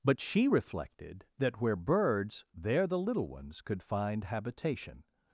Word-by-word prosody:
But 135 -1 +5
she 225 +7 +3
reflected 280 - -1
that 125 -6 0
where 115 -3 +2
birds, 105 - +2
there 115 - +2
the 180 0 0
Little 210 - 0
Ones 70 +3 -13
could 95 -5 -5
find 105 0 -2
habitation. 120 +8 -5
110 Hz, 145 wpm, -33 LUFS, 100-165 Hz, -, But